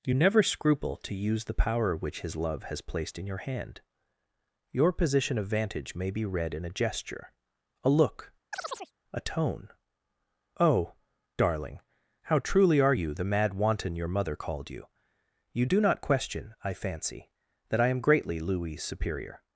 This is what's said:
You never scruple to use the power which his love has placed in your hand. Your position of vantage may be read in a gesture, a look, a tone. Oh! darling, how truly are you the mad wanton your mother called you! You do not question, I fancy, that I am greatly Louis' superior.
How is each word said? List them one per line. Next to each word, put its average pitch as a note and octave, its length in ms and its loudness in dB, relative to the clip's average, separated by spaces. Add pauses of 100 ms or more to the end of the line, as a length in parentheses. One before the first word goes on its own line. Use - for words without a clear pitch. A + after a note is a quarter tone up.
You B2+ 120 2
never G3 280 6
scruple - 540 0
to - 180 -10
use G#2+ 300 -2
the G#2+ 100 -6
power A2+ 400 2
which D#2+ 280 -6
his D#2+ 120 -6
love D#2+ 300 -4
has - 160 -8
placed - 380 -6
in F#2 80 -8
your F#2+ 120 -6
hand. A2 440 -8 (880)
Your D#3 200 4
position C#3 440 2
of G#2 100 -2
vantage G#2+ 480 -4
may F#2 160 -2
be G#2+ 140 -4
read E2+ 300 -2
in D#2+ 100 -6
a F2 60 -6
gesture, - 600 -6 (520)
a C3+ 60 4
look, - 420 2 (800)
a B2 80 -6
tone. - 480 -4 (920)
Oh! A#2+ 360 4 (440)
darling, D#2 440 0 (420)
how D#3 140 2
truly F3 420 4
are C3+ 140 6
you F2 200 0
the E2+ 120 -4
mad G2+ 300 2
wanton G2+ 420 0
your E2+ 120 -2
mother F2+ 280 0
called C#2+ 340 -6
you! A#1 160 -12 (680)
You B2 140 2
do E3+ 160 4
not G3+ 220 2
question, - 520 -2 (100)
I G2 100 -2
fancy, - 580 -8 (380)
that A2+ 100 2
I A#2+ 80 4
am B2+ 120 0
greatly G2+ 400 2
Louis' E2+ 380 -2
superior. C#2 640 -6 (140)